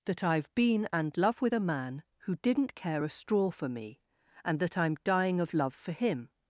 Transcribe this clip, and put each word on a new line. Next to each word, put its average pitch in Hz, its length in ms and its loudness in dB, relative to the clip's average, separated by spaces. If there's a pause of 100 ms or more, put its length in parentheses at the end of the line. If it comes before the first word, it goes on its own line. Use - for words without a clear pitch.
"That 185 180 -2
I've 160 320 0
been 233 380 2
and 160 240 0
love 196 260 2
with 240 120 2
a 233 80 0
man 143 440 -2 (160)
who 180 160 -4
didn't 254 380 0
care 156 300 -2
a 151 80 -2
straw 196 400 0
for 147 180 -6
me, 110 320 -8 (440)
and 160 160 0
that 175 160 -2
I'm 160 280 2
dying 185 360 2
of 175 140 -2
love 139 200 2
for - 180 -10
him? 156 380 -2 (200)